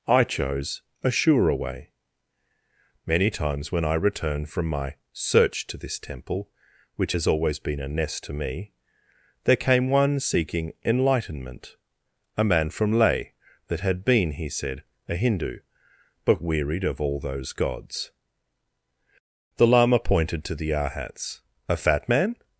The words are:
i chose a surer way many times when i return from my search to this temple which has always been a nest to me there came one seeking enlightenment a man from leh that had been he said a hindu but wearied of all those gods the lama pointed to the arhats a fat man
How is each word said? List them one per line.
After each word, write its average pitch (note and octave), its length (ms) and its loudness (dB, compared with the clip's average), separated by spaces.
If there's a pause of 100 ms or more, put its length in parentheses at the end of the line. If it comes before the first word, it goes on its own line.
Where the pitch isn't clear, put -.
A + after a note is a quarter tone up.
i B2+ 160 6
chose C#2 580 -2 (220)
a B2+ 80 2
surer A2 440 4
way C2 360 -8 (1120)
many F2 240 2
times D2 420 -4
when E2+ 140 0
i D#2 100 2
return D#2+ 500 -2
from E2 220 -4
my C#2 280 -4 (180)
search - 540 2
to - 100 -10
this - 220 -10
temple F#2 500 -6 (460)
which F#2+ 180 -2
has E2 160 -2
always D#2 320 0
been D2 220 -4
a C#2 80 -6
nest D2+ 360 -4
to - 80 -10
me D2 400 -6 (720)
there C3 120 6
came B2+ 340 2
one C#3 280 2
seeking E2 540 -2 (120)
enlightenment A2+ 920 -2 (600)
a A2 80 2
man E2 260 4
from G#2+ 220 0
leh F2+ 320 2 (440)
that E2 120 -2
had F#2+ 240 -2
been G#2+ 280 2
he D2+ 160 -6
said C#2 340 -6 (260)
a - 80 -2
hindu E2+ 440 0 (640)
but F#2+ 180 2
wearied D#2+ 420 0
of D2 160 -2
all C#2+ 200 -2
those C2+ 320 -6
gods - 580 -6 (1500)
the A#2+ 100 6
lama A#2+ 320 6
pointed E2 460 2
to E2+ 100 -6
the D2+ 200 -2
arhats C#2+ 680 -6 (260)
a F2 80 0
fat D2+ 320 0
man F3 280 0 (240)